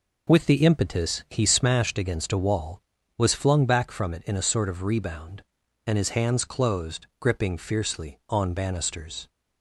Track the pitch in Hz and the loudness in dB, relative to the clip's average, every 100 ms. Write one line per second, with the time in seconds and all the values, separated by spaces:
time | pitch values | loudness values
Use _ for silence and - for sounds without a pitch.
0 | _ _ - 160 - 139 160 160 90 90 | _ _ 4 4 6 4 6 4 0 -2
1 | 85 - - - 104 - 123 127 113 - | -4 -6 -6 0 2 4 2 2 0 -2
2 | 95 82 - 101 95 98 80 87 _ _ | -4 -4 -2 0 0 0 -4 -14 _ _
3 | _ - 113 - 139 147 123 123 123 - | _ 0 0 2 4 4 4 2 0 -6
4 | 95 85 - 98 - 113 95 87 95 113 | -6 -4 -4 -2 0 0 -2 -2 -2 -2
5 | 92 80 80 98 _ _ _ _ - 107 | -2 -10 -14 -16 _ _ _ _ -2 0
6 | 95 120 117 123 - - 123 95 80 80 | 0 0 0 0 -2 0 0 0 -6 -12
7 | - _ 123 113 98 85 - 110 104 - | -16 _ -2 0 -2 -4 -4 -4 -2 -6
8 | 80 - _ 107 95 90 95 90 - 85 | -10 -14 _ 0 0 -2 -4 -4 -6 -8
9 | 80 - - _ _ _ | -12 -14 -16 _ _ _